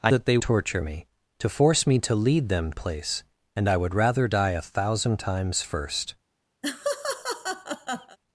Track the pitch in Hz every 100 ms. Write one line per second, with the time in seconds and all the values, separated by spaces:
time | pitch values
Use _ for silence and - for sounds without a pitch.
0 | 113 123 - 120 - 110 - 95 78 80
1 | - _ _ _ 113 - 147 156 - 127
2 | - 110 113 160 113 90 80 - 92 76
3 | - - - _ _ - 101 92 87 98
4 | 117 123 123 104 98 87 - - 101 113
5 | 120 107 - 95 92 87 - 82 73 -
6 | - - _ _ _ _ 285 - 571 554
7 | 587 508 508 - 370 381 - 294 - 247
8 | - - _